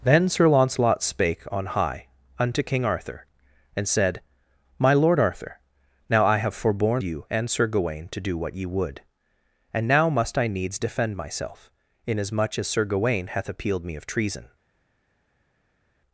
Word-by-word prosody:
Then 155 +8 +6
Sir 175 -2 +5
Launcelot 130 -5 +4
spake 85 - 0
on 95 -1 -4
high - - -2 0.3
unto 125 +3 0
King 130 -2 -1
Arthur, 105 - -4 0.5
and 100 0 -3
said, 95 -3 +2 0.6
"My 135 +2 +6
lord 160 +5 +5
Arthur, - - -1 0.5
now 110 -1 +5
I 105 +2 +4
have 110 -1 -2
forborne 110 +3 +1
you 80 -5 -7
and 115 +1 -2
Sir 115 - +3
Gawain 85 -6 -3
to 105 - -8
do 95 -2 -3
what 85 +2 -6
ye 95 0 -6
would, 90 -7 -4 0.7
and 115 0 -1
now 150 +5 +6
must 115 -7 0
I 120 - +2
needs 95 0 -4
defend 115 -2 -2
myself, 80 -5 -8 0.4
inasmuch 110 0 -2
as 105 - -2
Sir 110 - +1
Gawain 100 -1 0
hath - - -5
appealed 95 -3 -4
me 85 -3 -7
of 75 - -14
treason." 105 -4 -3
110 Hz, 160 wpm, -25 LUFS, 95-120 Hz, 0.7 s, Then